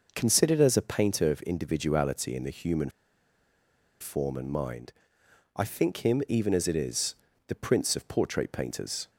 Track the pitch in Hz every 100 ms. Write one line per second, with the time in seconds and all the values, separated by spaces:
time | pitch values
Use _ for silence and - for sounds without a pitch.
0 | _ - 117 - 160 156 143 107 - -
1 | 104 - 80 71 - 85 73 80 78 76
2 | 69 64 - 64 65 - 85 80 69 _
3 | _ _ _ _ _ _ _ _ _ _
4 | - 76 69 65 65 73 65 60 60 _
5 | _ _ _ _ _ - 104 - 170 -
6 | 117 127 - 117 104 92 85 80 64 60
7 | - - _ _ _ - - 117 - -
8 | - - 87 - 55 - 64 - 50 -
9 | -